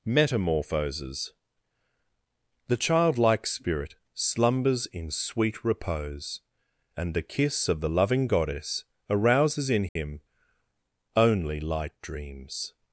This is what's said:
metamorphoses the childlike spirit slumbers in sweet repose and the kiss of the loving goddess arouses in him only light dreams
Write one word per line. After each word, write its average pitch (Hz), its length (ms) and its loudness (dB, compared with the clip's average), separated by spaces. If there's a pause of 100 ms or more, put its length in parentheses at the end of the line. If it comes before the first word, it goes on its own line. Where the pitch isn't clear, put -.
metamorphoses 80 1300 0 (1400)
the 123 80 2
childlike 127 680 4
spirit 73 480 -2 (220)
slumbers 123 760 0
in 80 180 -8
sweet - 540 -2
repose 76 760 -4 (560)
and 85 180 -2
the 82 80 0
kiss - 440 -2
of 80 140 0
the 78 80 -2
loving 110 400 2
goddess 73 560 -2 (260)
arouses 135 580 2
in 107 140 2
him 76 380 -6 (960)
only 95 420 2
light 78 420 -4
dreams 71 760 -10 (180)